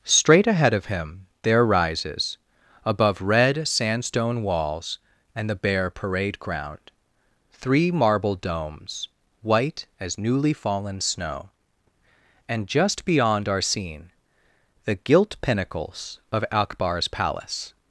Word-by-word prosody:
Straight 165 Hz, +8 st, +8 dB
ahead 160 Hz, -, +5 dB
of 100 Hz, -3 st, -1 dB
him 90 Hz, -1 st, -7 dB, 0.2 s
there 115 Hz, +2 st, +5 dB
rises, 85 Hz, -7 st, 0 dB, 0.5 s
above 105 Hz, -3 st, +2 dB
red 125 Hz, +10 st, +4 dB
sandstone 115 Hz, 0 st, 0 dB
walls 80 Hz, -3 st, -3 dB, 0.4 s
and 110 Hz, -1 st, -5 dB
the 105 Hz, -, -1 dB
bare 95 Hz, -1 st, 0 dB
parade 95 Hz, +2 st, -4 dB
ground, -, -, -8 dB, 0.6 s
three 150 Hz, +7 st, +2 dB
marble 105 Hz, -, +2 dB
domes, 80 Hz, -5 st, -7 dB, 0.3 s
white 110 Hz, +7 st, 0 dB
as 90 Hz, -2 st, -5 dB
newly 135 Hz, +8 st, +1 dB
fallen 100 Hz, -5 st, -5 dB
snow, -, -, -3 dB, 1.0 s
and 110 Hz, -4 st, -3 dB
just 185 Hz, -, +1 dB
beyond 115 Hz, -, +2 dB
are 95 Hz, -1 st, 0 dB
seen 85 Hz, -5 st, -2 dB, 0.8 s
the 105 Hz, -, -1 dB
gilt 165 Hz, -, +3 dB
pinnacles -, -, -4 dB
of -, -, -1 dB
Akbar's -, -, 0 dB
palace. -, -, -5 dB
105 Hz, 115 wpm, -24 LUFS, 95-120 Hz, 1.0 s, Straight